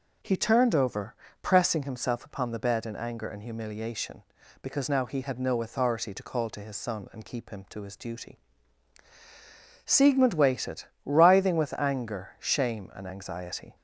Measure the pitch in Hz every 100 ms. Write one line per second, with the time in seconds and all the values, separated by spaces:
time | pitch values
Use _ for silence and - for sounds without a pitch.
0 | _ _ - 190 - 226 247 160 131 104
1 | 101 _ - _ - 185 170 156 139 123
2 | - 120 - - 123 113 120 113 110 98
3 | 120 117 107 104 113 113 110 107 113 117
4 | - - _ _ - - 135 147 135 139
5 | 123 135 123 123 127 123 113 - 127 113
6 | - 98 - 127 117 107 107 104 - 110
7 | 98 110 - 120 - 101 95 107 101 -
8 | 120 117 - - _ _ _ _ _ -
9 | _ - - - - - - - - -
10 | 277 262 254 160 139 127 - 85 - _
11 | - 147 170 190 185 165 151 - 143 135
12 | 117 101 92 _ - - 123 110 92 -
13 | 95 95 95 87 90 - - -